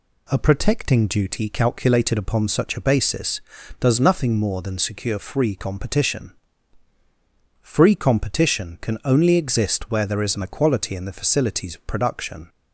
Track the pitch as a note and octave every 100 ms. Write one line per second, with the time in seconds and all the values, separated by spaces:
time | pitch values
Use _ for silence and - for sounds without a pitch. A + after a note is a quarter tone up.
0 | _ _ - C3+ - C#3+ - A3+ - B2
1 | G#2+ G#2 F#2+ - G#2+ - A#2+ - B2+ A#2+
2 | A#2 G#2+ F#2+ A2 G#2+ - A2+ - C3 C#3
3 | - - F#2 - - - - - B2+ A#2
4 | C#3+ - B2 A2 G#2 F#2 F#2+ F#2 - G#2
5 | A#2+ G#2 - C3+ A#2+ F#2+ F#2+ G2 - C#3+
6 | - - F#2+ - _ _ _ - _ _
7 | _ _ _ _ _ _ - - F3+ G#3
8 | C3 A2 G#2 - E3 - F2 E2+ - A2+
9 | C3+ C3 F3 F3 D3 A#2+ G2+ - - A2
10 | G2+ G#2 G#2 G2+ F#2+ - D#3 A#2+ - F#2
11 | F#2+ - - C#3+ B2 - F2 - - -
12 | A#2+ - - E2 D#2 _ _